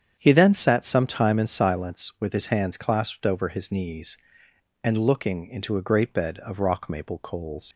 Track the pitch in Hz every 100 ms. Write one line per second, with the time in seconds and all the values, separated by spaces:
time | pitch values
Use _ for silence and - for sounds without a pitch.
0 | _ _ 151 139 196 202 - 123 - 127
1 | 127 - 110 110 110 - 95 90 90 87
2 | - _ 104 104 - 107 95 - - 110
3 | 110 - 104 92 87 98 - 98 90 80
4 | 85 - _ _ _ _ _ _ 117 110
5 | 113 135 104 90 82 98 98 101 92 107
6 | 113 - 82 87 - 98 98 90 - 78
7 | - 87 - 87 80 76 -